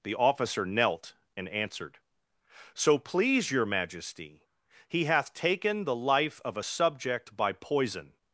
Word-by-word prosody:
The - - -4
officer - - +2
knelt, 110 +6 0 0.2
and 95 -1 -7
answered 105 -2 -5 0.7
"So 150 -1 +4
please 210 - +2
your 130 -4 +2
Majesty, 85 -5 -5 0.4
he 170 0 0
hath 160 - +2
taken 205 +4 0
the - - -1
life 135 +5 +1
of - - -7
a 105 - -4
subject 130 -6 -1
by 100 - +1
poison." 105 - -3
125 Hz, 135 wpm, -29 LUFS, 100-165 Hz, 0.7 s, So